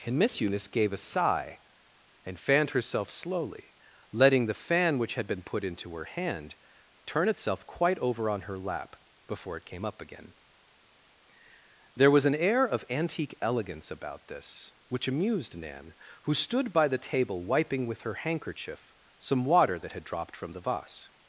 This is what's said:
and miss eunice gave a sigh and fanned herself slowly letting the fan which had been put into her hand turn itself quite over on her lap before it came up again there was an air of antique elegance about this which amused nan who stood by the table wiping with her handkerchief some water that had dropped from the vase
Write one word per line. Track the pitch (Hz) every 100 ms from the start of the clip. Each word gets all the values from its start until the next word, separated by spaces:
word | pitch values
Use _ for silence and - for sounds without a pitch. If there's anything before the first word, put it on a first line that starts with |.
and | - 131
miss | 233 -
eunice | 107 101 -
gave | 120 107
a | 98
sigh | - 180 170 82 69 - - _ - _ _ -
and | - 90
fanned | - 139 147
herself | 131 - 117 101
slowly | - 175 185 123 - - _ - - -
letting | 110 135 131 113
the |
fan | 104 - 170 180 139
which | 117
had | - 104
been | 95
put | - 110
into | 95 85 92
her | 82
hand | 80 - 180 87 76 - - - - - -
turn | 156 196
itself | 208 - 95 -
quite | - 175 185
over | 123 113 110
on | 101
her | - 95
lap | 95 82 - - _ _ -
before | 104 95 82
it |
came | - 90
up | 107 -
again | 76 - 76 - _ _ _ _ _ _ _ _ _ - - - - - -
there | - 139
was | 143
an | 139
air | 151 175 247
of | 254 120 -
antique | 131 170 - 147 -
elegance | 113 123 95 78 -
about | 80 76 73 -
this | 73 - - - _ _
which | 127 -
amused | 135 208 214 117
nan | 85 80 69 78 - - -
who | -
stood | 147 - 247 247
by | 165 151
the | 131
table | - 135 123 92
wiping | 90 139 160 131 120
with | 113
her | 117 98
handkerchief | 160 165 - - - 76 - - - _
some | - 131
water | 127 175 131 87
that | 82
had | 90
dropped | 80 85 82 -
from | 85
the | 85
vase | 104 101 - - - -